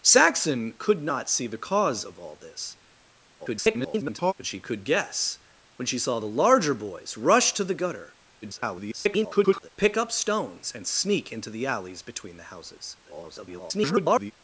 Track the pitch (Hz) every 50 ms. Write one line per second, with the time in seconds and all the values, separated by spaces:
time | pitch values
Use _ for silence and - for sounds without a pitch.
0 | - - - 247 302 339 262 - - 160 139 120 113 113 - - - - 214 165
1 | 147 156 143 127 - - - - 131 110 113 110 - - 190 208 202 160 123 98
2 | - 101 90 90 87 78 76 - 82 80 - - - - - _ _ _ _ _
3 | _ _ _ _ _ _ _ _ - 135 113 104 - 226 220 233 247 - - 214
4 | 135 - 107 - 175 185 190 - - - - 95 - - 120 101 98 113 156 196
5 | 156 - - - - - - - - _ _ _ _ _ _ - 131 117 135 120
6 | - 139 120 113 107 107 107 127 175 233 262 262 170 147 135 107 107 101 87 -
7 | - - - 107 113 156 208 247 240 - - - 196 180 185 147 175 180 143 98
8 | 82 - - _ _ _ _ _ - 104 - - - 110 92 90 101 104 113 -
9 | - 196 - 208 220 - - 202 202 190 190 - - - _ - 202 208 208 220
10 | 226 226 - - - 220 208 220 156 104 87 85 - - - 117 92 - - -
11 | - 190 208 165 - - 120 110 101 113 107 110 127 135 123 107 92 92 92 87
12 | - - 117 - - 92 85 85 82 - 95 87 80 - 85 - - - - _
13 | _ - 73 76 82 80 - - - 90 90 87 90 85 - 101 110 139 185 208
14 | 165 170 214 - 101 104 - _